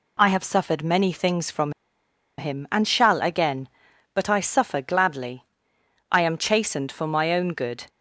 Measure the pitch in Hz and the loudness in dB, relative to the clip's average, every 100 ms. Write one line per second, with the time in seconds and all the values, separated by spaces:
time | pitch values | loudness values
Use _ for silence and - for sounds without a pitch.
0 | _ - 202 190 - 196 - 156 160 180 | _ 2 2 2 0 -2 0 -2 2 2
1 | 190 160 180 175 160 - 147 - _ _ | 2 0 -2 -2 -4 -4 -4 -4 _ _
2 | _ _ _ - 143 139 143 214 214 - | _ _ _ -10 -6 -6 -2 -2 0 4
3 | 226 180 165 175 156 135 131 _ _ _ | 4 6 0 0 0 -2 -10 _ _ _
4 | _ - 190 208 - - - 139 131 180 | _ -4 0 0 2 0 0 -4 -2 2
5 | 185 135 123 127 _ _ _ _ _ _ | 2 0 -10 -12 _ _ _ _ _ _
6 | _ 180 170 165 - 214 214 147 139 - | _ 2 2 0 0 0 0 -4 -6 -6
7 | 156 156 160 175 180 160 123 120 - _ | -2 -2 0 0 -2 -4 -6 -8 -14 _